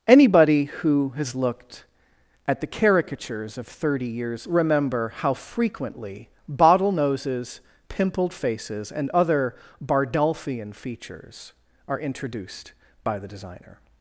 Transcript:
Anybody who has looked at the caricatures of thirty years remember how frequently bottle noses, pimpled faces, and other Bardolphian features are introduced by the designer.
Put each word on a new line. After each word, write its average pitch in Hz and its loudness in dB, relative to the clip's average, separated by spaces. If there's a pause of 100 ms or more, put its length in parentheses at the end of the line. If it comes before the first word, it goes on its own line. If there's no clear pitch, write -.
Anybody 175 8
who 143 0
has 131 -6
looked 127 -6 (640)
at - 0
the 160 -6
caricatures 131 0
of 123 -10
thirty 139 -2
years 117 -6
remember 143 0
how 139 -2
frequently 120 -6 (200)
bottle 180 4
noses, 135 -2 (280)
pimpled 185 -2
faces, 110 -6
and 139 -4
other 156 2 (300)
Bardolphian 139 -2
features - -14 (360)
are 135 -4
introduced 120 -10 (300)
by 107 -4
the 98 -12
designer. 98 -16 (220)